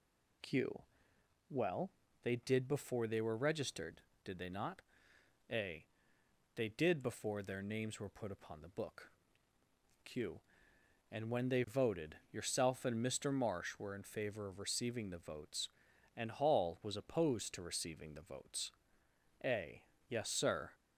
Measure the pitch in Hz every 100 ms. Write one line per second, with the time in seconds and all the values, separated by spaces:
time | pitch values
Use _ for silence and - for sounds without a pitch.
0 | _ _ _ _ - 131 50 - - _
1 | _ _ _ _ _ 139 101 95 190 _
2 | _ _ 120 120 - 131 131 143 - 123
3 | 113 113 113 113 143 160 127 - 80 -
4 | _ _ - 90 90 95 135 190 _ -
5 | - - _ _ - 117 98 78 - _
6 | _ _ _ _ _ - 110 - 165 165
7 | 123 - 107 104 98 95 101 110 110 -
8 | 101 - 107 98 - 78 82 - 90 -
9 | - _ _ _ _ _ _ _ _ _
10 | - 127 101 76 _ - - - _ _
11 | _ 110 110 123 127 127 120 135 127 90
12 | 78 - - 110 - - 127 127 131 113
13 | 123 - 143 139 117 87 - - 101 98
14 | 98 113 104 104 101 92 98 - 120 120
15 | 104 87 87 78 78 - - _ - -
16 | - - 113 113 147 131 85 85 107 101
17 | - - 165 113 - - 85 - 87 76
18 | 78 76 73 67 - - - - _ _
19 | _ _ _ _ 135 117 76 58 - _
20 | _ 113 - - 139 85 - - _